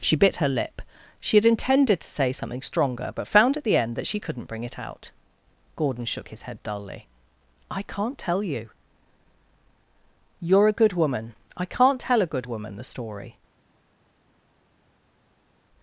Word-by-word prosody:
She - - +3
bit 195 +6 +4
her 145 -5 +1
lip 130 -3 -4 0.4
she 215 - +4
had 210 - +5
intended 230 -2 +4
to - - -5
say 130 -3 +4
something 130 0 0
stronger, 125 -3 -1
but - - -6
found 225 +6 +5
at 300 - -7
the 220 - +3
end 115 0 -1
that - - -3
she 210 - 0
couldn't 125 - -8
bring 115 0 -8
it 120 - -9
out. - - -11 0.6
Gordon 135 -6 -2
shook 115 - -3
his - - -3
head - - -12
dully. 100 -2 -9 0.6
"I 195 - -5
can't 220 +7 -5
tell 185 -1 -2
you. 120 - -6 1.7
You're 190 +5 +4
a 215 - +3
good 215 -2 +3
woman. 125 -10 -2 0.2
I 180 - -4
can't 255 +7 +3
tell 245 -5 +2
a - - 0
good 130 -6 -6
woman 110 -4 -9
the 120 - -6
story." 110 -6 0
155 Hz, 165 wpm, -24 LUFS, -, 1.7 s, had